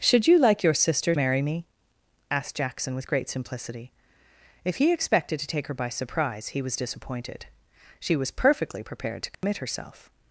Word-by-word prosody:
"Should 240 -3 +6
you 345 +1 +9
like 210 -7 +5
your 165 -3 +6
sister 160 +2 +3
marry 135 -3 +2
me?" 155 +4 -3 0.6
asked 140 -1 -2
Jackson 130 -2 -3
with 130 +1 -6
great 135 -3 -1
simplicity. 125 -1 -8 0.7
If 180 - -1
he 295 +5 +4
expected 170 - +1
to 145 - -4
take 150 -3 -3
her 145 - -4
by 125 -2 -4
surprise 120 -2 -3
he 140 - -4
was 130 -2 -2
disappointed: 125 0 -7 0.5
she 165 - 0
was 135 -1 -1
perfectly 280 +3 +2
prepared - - -8
to - - -4
commit 200 +2 -3
herself. 130 - -8
140 Hz, 175 wpm, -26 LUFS, 130-170 Hz, 0.7 s, you